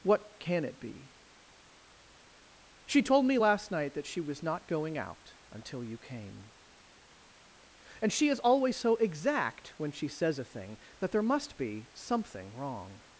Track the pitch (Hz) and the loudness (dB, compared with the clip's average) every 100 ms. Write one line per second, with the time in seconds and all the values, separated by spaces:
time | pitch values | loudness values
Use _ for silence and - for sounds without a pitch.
0 | 190 208 - - 165 175 131 - 117 - | 6 4 2 -10 -2 0 0 -6 -10 -12
1 | 135 - - - - - - - - - | -18 -20 -20 -20 -20 -20 -20 -20 -20 -20
2 | - - - - - - - - - 285 | -20 -20 -20 -20 -20 -20 -20 -20 2 2
3 | - 269 262 262 214 208 - 170 147 151 | 6 6 6 6 6 4 0 -2 -2 -4
4 | - 180 147 143 160 170 - 160 156 151 | -6 -6 -4 -4 -4 -4 -2 -2 -2 -4
5 | 95 85 - - - 107 110 131 117 113 | -6 -10 -18 -20 -16 -14 -10 -8 -8 -10
6 | - 123 101 104 107 - - - - - | -10 -12 -10 -14 -18 -20 -20 -20 -20 -20
7 | - - - - - - - - - - | -20 -20 -20 -20 -20 -20 -20 -20 -20 -2
8 | 220 - 294 269 240 269 262 - 233 233 | -2 2 2 4 6 6 4 2 2 4
9 | 220 151 208 294 120 - - - 151 143 | 2 2 0 0 -2 -6 -18 -6 -6 -4
10 | 147 - 165 139 120 117 95 110 - - | -6 0 0 0 -6 -10 -12 -14 -18 -6
11 | 185 214 220 285 - - 123 107 113 - | -2 0 2 0 -2 -6 -4 -4 -10 -16
12 | - 240 214 98 95 117 139 113 95 101 | -2 -2 -2 -10 -12 -8 -8 -8 -12 -18
13 | - | -20